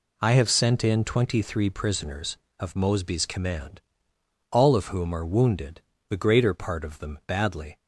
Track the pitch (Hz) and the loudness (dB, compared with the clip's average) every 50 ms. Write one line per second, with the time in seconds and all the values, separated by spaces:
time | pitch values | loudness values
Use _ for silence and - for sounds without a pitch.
0 | _ _ _ _ 110 113 120 135 117 - - - 123 120 123 120 - 113 110 110 | _ _ _ _ 2 4 4 4 4 4 2 2 2 2 2 2 2 2 2 2
1 | 110 - - 123 120 - - 117 101 - - 110 104 101 98 - - 107 95 - | 0 0 0 -2 0 2 0 -2 -2 -2 -2 -2 -2 -2 -2 -2 -4 -2 -2 -2
2 | - 76 71 73 78 - - _ _ _ _ _ 98 85 - 95 95 98 104 101 | -6 -8 -10 -8 -10 -10 -10 _ _ _ _ _ -10 -6 -2 0 0 2 2 0
3 | 90 90 90 80 - - - 98 90 92 87 78 69 82 98 - _ _ _ _ | -2 -4 -4 -4 -4 -4 -4 -4 -4 -4 -4 -6 -10 -14 -18 -20 _ _ _ _
4 | _ _ _ _ _ _ _ _ _ _ - 120 131 147 135 101 - - 98 92 | _ _ _ _ _ _ _ _ _ _ 2 4 6 6 4 4 0 -2 -6 -4
5 | 87 85 87 82 82 82 92 117 127 123 104 76 69 71 80 - _ _ _ _ | -4 -4 -4 -4 -4 0 2 4 4 4 2 -2 -6 -12 -14 -20 _ _ _ _
6 | _ _ 104 90 - 107 110 127 120 104 85 - - - 87 80 78 76 76 - | _ _ -6 0 2 4 4 6 4 4 -2 -2 -6 -6 -6 -6 -6 -10 -12 -10
7 | - 78 76 - _ - 92 95 107 104 85 78 73 73 - _ _ | -12 -12 -12 -12 _ -6 -2 -2 -2 -2 -2 -6 -12 -12 -16 _ _